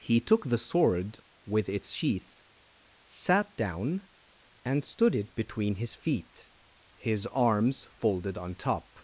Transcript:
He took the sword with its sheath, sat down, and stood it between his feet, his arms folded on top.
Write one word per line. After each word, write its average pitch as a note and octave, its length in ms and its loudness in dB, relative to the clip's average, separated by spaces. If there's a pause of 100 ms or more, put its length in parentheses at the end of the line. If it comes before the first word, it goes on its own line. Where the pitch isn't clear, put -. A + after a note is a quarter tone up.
He A#2 160 2
took A3 260 4
the A#2+ 120 0
sword G#2+ 600 0 (260)
with G#2 240 0
its G2 240 -4
sheath, - 540 -4 (640)
sat - 500 0
down, G#2+ 460 -2 (600)
and C#3 220 -2
stood A3 300 2
it G#2 200 -4
between G#2 420 -2
his A#2 180 -4
feet, - 560 -6 (440)
his G#2+ 380 -2
arms A#2 560 2
folded F#2+ 480 -2
on F2+ 200 -8
top. G#2+ 340 -4 (120)